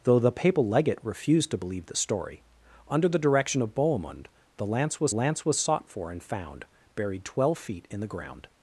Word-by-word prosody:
Though 125 -3 +7
the 125 +1 +5
papal 180 - +3
legate 135 +8 +3
refused 150 - +2
to - - -1
believe 90 -1 -8
the - - -15
story, - - -2 0.4
under 150 +6 +3
the 175 -1 +1
direction 140 -3 +3
of 110 -2 -3
Bohemund 135 - -1 0.3
the 105 - -4
lance 135 +11 -1
was 150 -6 +2
lance 145 +10 0
was 150 -3 +3
sought 155 -1 +1
for 85 - -9
and 85 0 -11
found, 90 -11 -9 0.3
buried 95 -3 -4
twelve 140 +8 +1
feet 95 -7 -10
in 100 0 -8
the 110 - -5
ground. 80 -10 -11
125 Hz, 200 wpm, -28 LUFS, 100-150 Hz, 0.4 s, Though